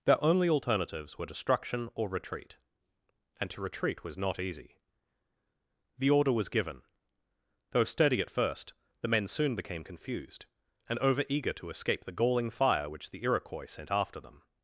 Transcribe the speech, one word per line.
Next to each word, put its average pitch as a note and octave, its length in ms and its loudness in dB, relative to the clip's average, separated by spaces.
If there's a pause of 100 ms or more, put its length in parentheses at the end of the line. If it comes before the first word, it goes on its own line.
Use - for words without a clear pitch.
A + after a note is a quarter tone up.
Their C#3+ 180 6
only F3 260 6
alternatives F#2+ 680 0
were E2+ 80 -4
destruction A#2+ 640 -2
or G#2+ 160 -2
retreat; - 480 -6 (840)
and G2 120 -4
to - 100 -8
retreat G2 420 -4
was D#2+ 140 -8
not F#2+ 220 0
easy. E2 400 -8 (1200)
The C3+ 100 4
order C#3+ 220 6
was A2+ 180 2
given. E2 320 -2 (880)
Though - 140 4
steady C#3 360 2
at - 120 -2
first, G2 420 -2 (280)
the A2+ 60 -4
men A2 200 2
soon C#3 280 0
became F2+ 280 -6
confused, - 640 -10 (420)
and A#2+ 100 -2
over C3+ 300 2
eager C3+ 240 0
to - 160 -8
escape - 360 -4
the F2 120 -8
galling A#2+ 320 2
fire F2 400 2
which D2+ 220 -10
the F2+ 140 -12
Iroquois F2+ 420 -2
sent - 260 -8
after G2+ 300 -2
them. C#2 220 -20 (200)